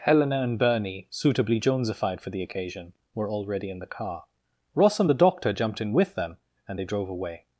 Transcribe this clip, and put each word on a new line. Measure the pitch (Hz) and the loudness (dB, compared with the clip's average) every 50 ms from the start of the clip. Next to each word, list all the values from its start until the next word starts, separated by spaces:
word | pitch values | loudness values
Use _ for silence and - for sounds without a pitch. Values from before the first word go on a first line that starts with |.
| - | 4
Helena | - 156 151 143 139 135 135 | 4 4 4 4 2 0 -2
and | 131 120 117 | 0 -2 0
Bernie, | 107 123 120 120 113 104 95 92 95 - _ | 2 2 2 2 0 -2 -4 -8 -10 -14 _
suitably | - - - 147 127 - 113 107 117 110 | -12 0 2 2 2 2 2 2 0 2
Jonesified | - 131 131 131 123 110 104 - - 98 92 87 | 2 0 0 2 -2 -2 -2 -2 -2 -2 -2 -4
for | - 95 | -8 -8
the | 92 95 | -6 -6
occasion, | 90 - - 95 92 90 - 95 87 87 - _ _ _ _ | -6 -6 -6 -6 -6 -6 -8 -12 -14 -16 -20 _ _ _ _
were | 117 107 101 | -6 -4 -4
already | 107 104 101 101 101 98 101 98 | -4 -6 -4 -4 -4 -4 -4 -6
in | 92 | -8
the | 92 92 | -10 -12
car; | - - - 113 98 85 78 - _ _ _ _ _ _ _ _ _ _ | -12 -10 -8 -8 -8 -8 -10 -12 _ _ _ _ _ _ _ _ _ _
Ross | 151 190 208 208 - | 4 4 4 6 4
and | 202 156 | 2 2
the | 139 | 6
doctor | 117 170 185 185 - - 117 | 6 6 6 6 4 -2 -2
jumped | 98 95 117 110 104 - | 0 0 -2 -4 -2 -4
in | 113 104 | -4 0
with | 104 156 196 - - | 2 2 2 2 0
them, | - 87 82 85 _ _ _ _ _ _ - | -6 -6 -6 -8 _ _ _ _ _ _ -8
and | 98 | -6
they | 95 95 | -6 -4
drove | 92 104 101 98 92 | -2 -2 -4 -4 -4
away. | 92 90 92 87 85 - _ _ _ | -6 -6 -6 -8 -8 -12 _ _ _